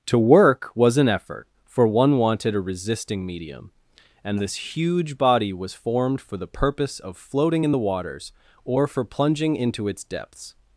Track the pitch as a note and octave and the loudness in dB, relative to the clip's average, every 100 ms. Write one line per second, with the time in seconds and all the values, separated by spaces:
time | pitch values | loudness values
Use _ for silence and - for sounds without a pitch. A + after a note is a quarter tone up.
0 | - A#2+ A2+ E3+ F3+ B2+ - A2 A#2+ B2+ | 2 2 6 8 6 2 -6 2 4 4
1 | C3 G2 - - - _ _ - A2+ A2 | 2 0 -4 -16 -16 _ _ 2 4 4
2 | C#3 C3+ A2+ A2 A#2 G#2 F#2 F#2 G2 A2+ | 4 4 2 0 -2 -2 -4 -6 -6 -6
3 | - G2+ F#2 F2 D#2+ C2 - _ _ _ | -6 -8 -6 -10 -12 -14 -18 _ _ _
4 | _ _ G2+ G#2 G2 - - D#3 E3+ F3 | _ _ -6 -4 -4 -6 -10 -4 -2 -2
5 | D#3 C3+ C3 A#2+ G#2 F#2 F#2+ - A#2 A#2+ | -4 0 2 4 0 -6 -10 -8 -2 0
6 | B2+ C3+ - G2 F2 - C#3 C#3 C#3 - | 0 -2 -8 -10 -10 -2 -2 0 -6 -6
7 | F#2+ F2+ - C3+ D#3+ E3 D3+ C#3 G#2 F#2 | -14 -16 -6 -2 0 2 0 0 0 -2
8 | F2 C#2 - _ _ _ - C3 C#3+ - | -6 -12 -16 _ _ _ -4 -2 0 -2
9 | A#2+ - D3 D3+ D#3 D3+ B2 A2 G#2 F#2+ | -6 0 0 2 0 0 -2 -2 -6 -6
10 | - E2 - - - _ _ | -10 -12 -12 -18 -20 _ _